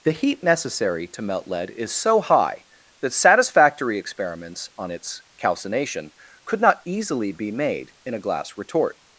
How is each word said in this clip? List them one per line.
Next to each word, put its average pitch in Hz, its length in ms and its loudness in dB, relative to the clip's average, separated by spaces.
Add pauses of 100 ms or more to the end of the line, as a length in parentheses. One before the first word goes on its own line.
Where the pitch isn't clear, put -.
The 160 80 2
heat 269 320 -2
necessary 110 680 0
to - 120 -12
melt 98 260 -4
lead 90 220 -4
is 113 220 -8
so 220 300 2
high 117 440 2 (360)
that 127 120 -2
satisfactory 151 840 6
experiments 87 800 -8
on 92 140 -8
its - 320 -10 (140)
calcination 98 760 -2 (340)
could 208 160 -4
not 220 240 2
easily 170 460 -4
be 104 200 -6
made 113 400 -4 (140)
in 123 80 -6
a 107 60 -6
glass 90 360 -6
retort. 104 440 -4 (180)